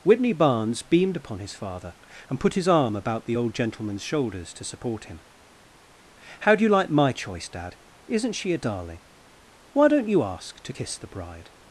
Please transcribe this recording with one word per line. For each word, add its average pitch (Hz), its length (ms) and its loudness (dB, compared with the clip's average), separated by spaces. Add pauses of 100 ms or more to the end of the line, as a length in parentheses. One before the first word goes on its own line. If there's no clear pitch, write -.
Whitney 240 300 4
Barnes 120 480 2
beamed 180 340 2
upon 120 240 -10
his 101 140 -12
father 92 420 -12 (340)
and 127 100 -4
put - 160 0
his 175 120 0
arm 143 280 4
about 113 300 -4
the 117 120 -2
old 117 180 0
gentleman's 107 480 -4
shoulders 104 520 -4
to - 100 -16
support - 420 -8
him. 82 160 -16 (1200)
"How 214 140 6
do 208 80 2
you 220 60 4
like 196 200 4
my 143 220 4
choice, 90 360 -10
dad? 90 280 -12 (320)
isn't 233 240 0
she 185 200 -4
a 160 60 0
darling? 87 440 -6 (680)
Why 294 160 6
don't 285 200 4
you 196 140 4
ask 92 400 -8
to - 120 -12
kiss - 260 -8
the - 100 -14
bride?" 85 440 -14 (200)